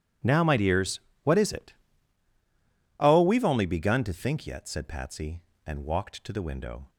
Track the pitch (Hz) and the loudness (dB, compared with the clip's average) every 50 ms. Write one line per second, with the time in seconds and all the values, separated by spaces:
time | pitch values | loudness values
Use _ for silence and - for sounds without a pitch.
0 | _ _ _ _ - 110 143 165 170 160 147 117 101 95 92 92 95 - - - | _ _ _ _ 0 2 2 4 4 4 2 4 4 4 4 2 0 -2 -6 -10
1 | _ _ _ _ _ 135 165 208 214 - - - _ - _ _ _ _ _ _ | _ _ _ _ _ 2 2 2 2 0 -4 -10 _ -18 _ _ _ _ _ _
2 | _ _ _ _ _ _ _ _ _ _ _ _ _ _ _ _ _ _ _ - | _ _ _ _ _ _ _ _ _ _ _ _ _ _ _ _ _ _ _ 2
3 | 143 147 151 175 175 175 226 247 240 180 135 113 98 85 87 82 76 98 110 135 | 4 6 6 8 6 6 4 2 2 2 2 2 0 0 -2 -2 0 0 0 0
4 | 120 101 85 - - 120 156 151 - 65 65 69 _ - - - 73 - - 67 | 0 -4 -8 -6 -4 -4 -4 -4 -6 -10 -12 -12 _ -10 -10 -10 -8 -8 -8 -10
5 | 65 - - - 80 78 82 82 _ _ _ _ _ 78 76 71 69 73 78 90 | -10 -10 -10 -8 -8 -8 -8 -12 _ _ _ _ _ -10 -10 -10 -6 -4 -4 -4
6 | 104 - - - _ - 98 107 90 78 69 65 - 58 60 62 67 - _ | -4 -8 -18 -16 _ -10 -8 -8 -6 -6 -8 -8 -10 -10 -12 -12 -16 -18 _